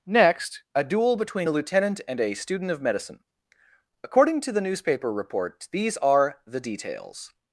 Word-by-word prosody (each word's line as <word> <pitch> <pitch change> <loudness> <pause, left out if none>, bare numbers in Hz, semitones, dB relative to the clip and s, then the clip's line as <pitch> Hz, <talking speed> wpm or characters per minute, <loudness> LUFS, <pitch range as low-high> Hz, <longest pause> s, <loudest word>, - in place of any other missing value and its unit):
Next, 220 - +4
a 140 - +2
duel 225 - +2
between 210 -6 -2
a - - +3
lieutenant 195 +7 +1
and 130 - -5
a 100 -1 0
student 185 - -4
of 165 - -3
medicine. - - -3 0.8
According 295 +4 +5
to 265 -3 -5
the 210 - +1
newspaper 190 - -2
report 100 -3 -5
these 210 +4 -1
are 140 +1 +4
the 130 +3 -7
details. 110 -5 -10
185 Hz, 160 wpm, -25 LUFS, 140-225 Hz, 0.8 s, According